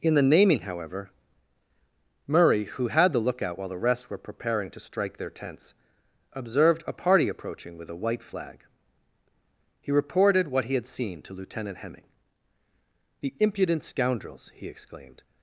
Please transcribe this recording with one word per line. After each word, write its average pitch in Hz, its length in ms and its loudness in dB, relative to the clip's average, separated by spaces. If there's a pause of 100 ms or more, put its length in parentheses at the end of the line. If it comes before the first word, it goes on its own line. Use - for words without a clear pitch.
In 160 140 2
the 143 80 6
naming, 151 380 6
however, 90 500 -8 (1120)
Murray, 139 400 4
who - 220 -4
had 160 260 4
the 127 60 2
lookout 104 400 -2
while 95 100 -6
the 90 100 -6
rest 120 320 -2
were 101 80 -6
preparing 107 540 -4
to - 80 -14
strike - 380 -6
their 87 120 -6
tents, - 440 -14 (580)
observed 135 560 2
a 127 60 -6
party 180 340 4
approaching 87 500 -8
with 82 120 -10
a 85 80 -8
white 113 260 -2
flag. 73 400 -12 (1160)
He 147 100 -4
reported 180 560 4
what 131 180 0
he 131 100 -2
had 120 120 -2
seen 92 360 -6
to - 100 -12
Lieutenant 95 460 -8
Hemming. - 280 -12 (1120)
"The 135 200 -4
impudent 196 440 2
scoundrels," 113 720 -2
he 95 140 -8
exclaimed 65 540 -16 (200)